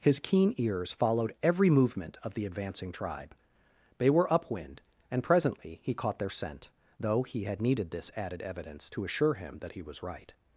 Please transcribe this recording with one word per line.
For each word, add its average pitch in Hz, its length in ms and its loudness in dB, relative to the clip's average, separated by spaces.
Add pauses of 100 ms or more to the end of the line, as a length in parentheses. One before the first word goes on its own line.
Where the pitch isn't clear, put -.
His 143 180 4
keen 190 380 4
ears 98 340 -2
followed 113 520 0
every 175 260 4
movement 127 540 4
of 110 100 -6
the 104 140 -4
advancing 95 440 -6
tribe. 78 440 -8 (640)
They 127 100 6
were 165 240 4
upwind, 82 480 -4 (300)
and 123 120 -2
presently 135 600 2
he 127 100 -4
caught 113 240 -4
their 98 120 -4
scent, - 420 -8 (280)
though 110 220 2
he 123 220 -6
had 98 180 -4
needed 117 300 0
this 85 260 -4
added 90 260 -6
evidence 78 480 -8
to 104 140 -6
assure 147 300 2
him 87 240 -10
that - 140 -10
he 95 100 -10
was 80 220 -10
right. 87 300 -12 (220)